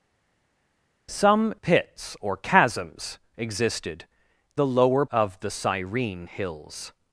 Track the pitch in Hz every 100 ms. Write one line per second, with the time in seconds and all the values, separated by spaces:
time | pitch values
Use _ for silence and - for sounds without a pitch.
0 | _ _ _ _ _ _ _ _ _ _
1 | - - 202 214 220 - - 156 - -
2 | - - 202 190 - 185 131 107 85 -
3 | - - _ - 113 101 113 - - 80
4 | - _ _ _ _ - 139 123 127 131
5 | 143 120 107 - 101 - 113 95 92 117
6 | 117 90 87 - 92 78 78 - - _
7 | _